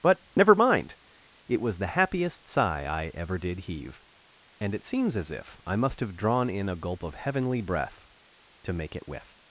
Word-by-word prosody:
But, 185 Hz, +3 st, +5 dB
never 205 Hz, +2 st, +10 dB
mind! 235 Hz, +3 st, +4 dB, 0.5 s
It -, -, 0 dB
was 115 Hz, -6 st, -1 dB
the 100 Hz, +1 st, -2 dB
happiest 180 Hz, -1 st, +1 dB
sigh 75 Hz, -2 st, +1 dB
I 80 Hz, +2 st, -3 dB
ever 85 Hz, +2 st, -5 dB
did 90 Hz, 0 st, -5 dB
heave; 85 Hz, -6 st, -11 dB, 0.6 s
and 100 Hz, -1 st, -3 dB
it 105 Hz, -, -5 dB
seems 255 Hz, -7 st, +1 dB
as 80 Hz, -5 st, -3 dB
if -, -, -11 dB
I 95 Hz, -, -2 dB
must 130 Hz, +5 st, +1 dB
have 105 Hz, -8 st, -4 dB
drawn 120 Hz, +6 st, +2 dB
in 100 Hz, -3 st, -3 dB
a 90 Hz, -, -3 dB
gulp 90 Hz, +1 st, -7 dB
of 80 Hz, -2 st, -7 dB
heavenly 130 Hz, -3 st, -2 dB
breath, 90 Hz, -5 st, -4 dB, 0.6 s
to 95 Hz, -, -4 dB
make 80 Hz, -3 st, -7 dB
it -, -, -10 dB
with. -, -, -13 dB
100 Hz, 195 wpm, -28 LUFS, 85-135 Hz, 0.6 s, never